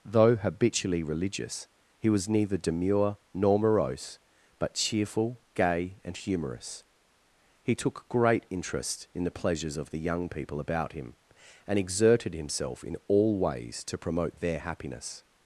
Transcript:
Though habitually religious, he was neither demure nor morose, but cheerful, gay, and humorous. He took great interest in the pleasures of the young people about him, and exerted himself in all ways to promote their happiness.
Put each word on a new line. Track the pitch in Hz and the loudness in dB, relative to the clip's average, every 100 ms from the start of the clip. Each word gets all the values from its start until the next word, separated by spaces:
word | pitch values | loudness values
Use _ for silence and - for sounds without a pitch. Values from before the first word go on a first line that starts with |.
Though | - 113 113 | 2 6 6
habitually | 117 98 78 117 - 101 87 | 6 0 2 2 2 -2 -2
religious, | 78 78 95 - 58 - - _ _ _ | -2 -4 -4 -6 -8 -10 -14 _ _ _
he | 110 | 2
was | 104 92 | 2 2
neither | 107 101 95 | 0 2 0
demure | - 82 92 101 101 101 _ | -2 0 2 2 2 -2 _
nor | 90 101 104 | 0 4 4
morose, | 110 107 65 65 - - _ _ _ _ | 4 2 0 -4 -12 -16 _ _ _ _
but | - | -4
cheerful, | - - 107 104 - 113 123 _ | -2 -2 0 -2 -2 -2 -6 _
gay, | - 90 87 92 98 | 0 2 2 -2 -8
and | - 87 | -12 -8
humorous. | 104 87 71 58 - - _ _ _ _ _ _ _ _ | -2 -2 -2 -8 -12 -16 _ _ _ _ _ _ _ _
He | - | -2
took | 120 143 - _ | 0 -2 -4 _
great | 123 117 117 - | 2 4 4 0
interest | 92 - 71 - - - | -8 -4 -6 -6 -10 -10
in | - | -4
the | 87 | -4
pleasures | - 98 80 78 73 | -2 -2 -2 -4 -6
of | 69 | -6
the | 80 | -6
young | 82 85 87 | -4 -4 -4
people | - 69 73 | -8 -6 -6
about | 73 82 73 | -4 -2 -4
him, | 78 60 - _ _ - - - | -8 -12 -16 _ _ -20 -20 -2
and | 101 | 0
exerted | 92 95 110 117 101 | 0 4 6 6 2
himself | 80 73 - 71 62 | -6 -6 -4 -4 -6
in | - 82 - | -8 -10 2
all | 101 110 101 | 4 4 2
ways | 85 64 58 - | 0 0 -8 -10
to | - 92 | -8 -6
promote | 92 85 85 - | -2 -2 -2 -2
their | 87 80 | -4 -2
happiness. | 85 80 71 60 - - _ _ | -6 -8 -10 -10 -14 -16 _ _